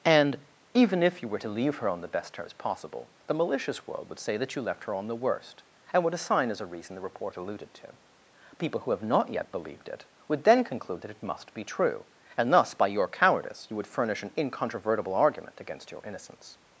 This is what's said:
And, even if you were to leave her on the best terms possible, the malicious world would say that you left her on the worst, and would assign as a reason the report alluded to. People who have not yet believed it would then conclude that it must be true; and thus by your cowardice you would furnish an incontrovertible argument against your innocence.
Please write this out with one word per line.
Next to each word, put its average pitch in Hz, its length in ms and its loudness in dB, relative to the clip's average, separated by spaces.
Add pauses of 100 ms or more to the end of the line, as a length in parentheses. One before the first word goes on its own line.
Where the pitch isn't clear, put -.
And, 147 320 6 (360)
even 190 300 6
if 175 180 2
you 127 60 -8
were 104 120 -4
to 117 100 -6
leave 127 280 -2
her 110 120 0
on 87 120 -2
the 87 60 -10
best - 260 -4
terms 87 200 -12
possible, 78 560 -8 (180)
the 156 60 -2
malicious 170 520 -2
world - 240 -8
would - 100 -12
say 110 180 -2
that 127 180 -4
you 143 60 -2
left 95 240 -4
her 107 100 -4
on 98 120 -4
the 117 80 -4
worst, - 480 -4 (300)
and 180 100 4
would 165 100 0
assign 170 360 2
as 104 120 -4
a 104 40 -6
reason 87 300 -12
the 92 60 -10
report 95 360 -8
alluded 92 360 -10
to. - 160 -18 (680)
People - 240 -4
who 127 100 -2
have 101 120 0
not 123 280 2
yet 90 200 -6
believed 76 380 -10
it - 160 -12 (220)
would 147 160 0
then 240 200 6
conclude 101 380 -6
that 104 100 -12
it - 100 -16
must - 320 -8
be 107 100 -8
true; 69 420 0 (300)
and 120 160 2
thus 165 220 6
by 101 140 4
your 101 200 0
cowardice - 600 2
you 110 60 -6
would 104 100 -2
furnish 110 380 -2
an 101 120 -10
incontrovertible 113 800 -2
argument - 480 0
against - 300 -12
your 80 120 -12
innocence. - 540 -14 (240)